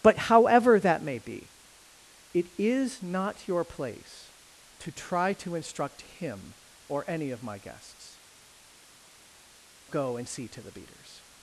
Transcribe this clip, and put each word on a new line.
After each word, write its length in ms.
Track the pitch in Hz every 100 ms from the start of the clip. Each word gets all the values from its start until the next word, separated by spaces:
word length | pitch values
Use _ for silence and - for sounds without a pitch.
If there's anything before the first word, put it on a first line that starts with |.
But, 140 | 220 214
however 600 | - 233 226 240 240 214
that 240 | 190 160
may 160 | 151 123
be, 340 | - 107 - - - - - - - - -
it 180 | 175 175 -
is 440 | 208 254 254 -
not 460 | 180 185 196 - -
your 160 | 175
place 680 | 165 - 131 - - - - - - - - -
to 120 | -
try 420 | - - 175 185
to 220 | 196 180
instruct 460 | 170 156 - 143 -
him 540 | - - 160 98 87 - - - -
or 220 | 143 160
any 200 | 165 143
of 140 | 120
my 140 | 117 101
guests. 600 | - 62 - - - - - - - - - - - - - - - - - - - -
Go 320 | - 151 135 120
and 100 | 120
see 200 | - 113
to 120 | -
the 100 | 101
beaters." 520 | 95 - - - - - -